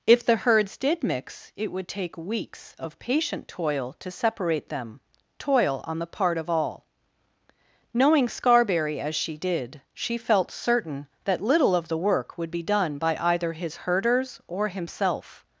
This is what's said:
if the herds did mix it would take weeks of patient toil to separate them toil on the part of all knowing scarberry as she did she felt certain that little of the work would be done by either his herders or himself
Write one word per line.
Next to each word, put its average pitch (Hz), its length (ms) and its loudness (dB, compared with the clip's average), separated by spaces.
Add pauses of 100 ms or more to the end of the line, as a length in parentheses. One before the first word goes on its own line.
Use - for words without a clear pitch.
if 233 180 6
the 226 120 4
herds 214 400 2
did 330 260 0
mix - 520 -6
it 208 160 -4
would 185 160 -6
take 185 300 -8
weeks 180 640 -8
of - 180 -8
patient 262 500 -2
toil 143 520 -2
to - 100 -8
separate 175 600 0
them 123 300 -8 (380)
toil 190 480 2
on 160 140 -4
the 165 80 -4
part 170 320 0
of 160 100 -6
all 156 360 -2 (1080)
knowing 269 340 4
scarberry 185 720 2
as 143 140 -4
she 160 240 -6
did 151 440 -2 (120)
she - 240 -6
felt 202 320 2
certain 156 560 -2 (200)
that 185 180 0
little 240 320 4
of 165 120 0
the 160 120 -2
work 170 360 0
would 165 140 -4
be 170 140 -6
done 170 340 0
by 160 200 0
either 170 360 0
his 160 240 -6
herders 233 720 -2
or 202 220 -2
himself 175 760 -4 (160)